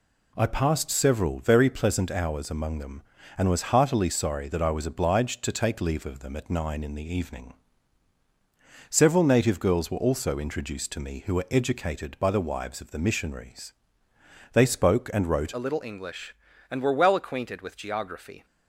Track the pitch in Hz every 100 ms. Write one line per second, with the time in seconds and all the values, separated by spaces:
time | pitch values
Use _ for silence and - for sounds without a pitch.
0 | _ _ _ - 139 - 139 156 - -
1 | 139 117 85 67 85 117 131 - 110 98
2 | 92 87 82 76 71 78 78 78 69 69
3 | _ _ - - 95 87 - 120 139 117
4 | 92 - 80 71 71 80 82 78 78 -
5 | 85 101 123 - - - 113 110 85 78
6 | 76 71 67 73 - 87 80 76 73 73
7 | 78 90 85 - - - _ _ _ _
8 | _ _ _ _ _ _ _ - - -
9 | 156 175 156 123 113 90 98 85 80 92
10 | 120 135 - 71 76 - 69 69 - -
11 | 67 67 - 90 - 131 127 - 87 76
12 | 76 - 95 101 80 65 62 - 76 76
13 | 90 - 80 67 62 - - _ _ _
14 | _ _ _ - - 113 127 - 90 107
15 | - 104 85 76 76 123 127 156 120 101
16 | 92 - - - _ _ _ 131 135 135
17 | 180 190 - 131 117 98 92 - 104 104
18 | 98 85 - 95 _ _